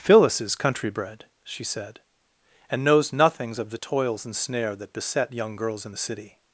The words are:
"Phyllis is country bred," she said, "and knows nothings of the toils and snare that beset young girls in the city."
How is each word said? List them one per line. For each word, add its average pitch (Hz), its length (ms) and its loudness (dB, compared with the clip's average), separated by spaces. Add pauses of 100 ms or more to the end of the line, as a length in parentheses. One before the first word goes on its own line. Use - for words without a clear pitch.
"Phyllis 190 400 6
is 104 140 -4
country 127 340 -2
bred," 104 360 -8 (180)
she - 200 -14
said, 110 360 -10 (720)
"and 131 120 -2
knows 147 300 4
nothings 131 460 2
of 110 100 -4
the 110 80 -8
toils 123 500 -4
and 110 120 -10
snare 117 400 -4
that 101 160 -14
beset 123 400 -4
young 110 240 -6
girls 107 280 -6
in 104 100 -14
the 98 60 -14
city." 104 400 -10 (160)